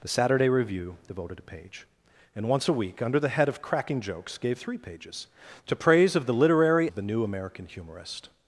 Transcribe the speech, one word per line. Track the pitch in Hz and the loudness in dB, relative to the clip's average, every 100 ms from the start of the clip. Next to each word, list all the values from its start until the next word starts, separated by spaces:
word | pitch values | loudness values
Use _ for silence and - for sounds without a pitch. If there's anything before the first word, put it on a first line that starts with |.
The | - | -2
Saturday | - 123 131 131 | 0 2 4 4
Review | 127 113 92 87 85 - | 4 0 -4 -6 -12 -14
devoted | 92 87 90 | -10 -10 -12
a | |
page, | - 87 92 - - _ _ _ _ | -14 -18 -16 -20 -20 _ _ _ _
and | 104 110 | -6 0
Once | 135 - | 0 2
a | |
Week, | 135 95 - | 0 -2 -4
under | 117 143 | -2 0
the | 139 | 0
head | 135 143 | 2 0
of | - | 0
"Cracking | - 156 - 135 | -2 -2 -2 -4
jokes," | 101 82 - - | -4 -8 -10 -6
gave | 120 | -4
three | 123 - 247 | -4 -6 -10
pages, | - 82 - - - _ - - - | -12 -16 -14 -16 -16 _ -20 -20 -6
to | |
praise | - 165 165 185 | 0 6 6 6
of | 170 | 4
the | 127 | 0
literary | 117 156 160 160 165 165 | 4 6 6 4 4 0
of | 98 | -4
the | |
new | 101 113 | -4 -2
American | 107 98 95 - 90 | -2 -4 -8 -12 -14
humorist. | - 82 85 85 - - _ | -14 -14 -16 -14 -14 -16 _